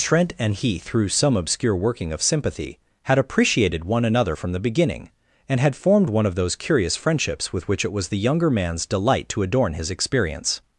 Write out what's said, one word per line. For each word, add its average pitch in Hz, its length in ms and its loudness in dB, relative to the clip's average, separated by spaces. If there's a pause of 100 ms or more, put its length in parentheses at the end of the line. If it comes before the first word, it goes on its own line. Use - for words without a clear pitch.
Trent 170 380 2
and 107 160 0
he, 98 240 -2
through 107 300 0
some 135 280 2
obscure 98 380 -2
working 92 360 -2
of 78 100 -6
sympathy, - 580 -4 (240)
had 131 140 4
appreciated 95 680 2
one 113 180 0
another 110 320 2
from 90 160 -6
the 90 80 -2
beginning, 110 500 -2 (380)
and 135 120 0
had 135 160 2
formed 196 340 4
one 107 180 2
of 90 100 0
those 90 200 0
curious 104 400 0
friendships - 560 -2
with 95 160 -4
which 98 160 0
it 82 80 -2
was 98 160 -4
the 104 100 -4
younger 151 320 0
man's 87 360 -2
delight 104 440 0
to 104 120 -2
adorn 98 320 0
his 82 160 -6
experience. 85 720 -4 (160)